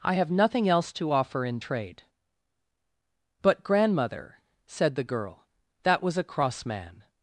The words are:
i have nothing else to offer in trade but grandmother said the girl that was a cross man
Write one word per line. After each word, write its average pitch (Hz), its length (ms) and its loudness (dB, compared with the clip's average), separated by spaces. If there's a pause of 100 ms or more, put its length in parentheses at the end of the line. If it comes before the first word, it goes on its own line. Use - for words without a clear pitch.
i 185 120 0
have 175 160 0
nothing 214 360 2
else 170 260 2
to 156 180 -4
offer 131 340 0
in 120 140 -4
trade 113 460 -8 (1400)
but 196 200 2
grandmother 190 760 0 (280)
said 151 280 0
the 135 80 -2
girl 110 440 -6 (360)
that 180 200 2
was 180 140 0
a 180 60 -2
cross - 420 -2
man 95 400 -8 (180)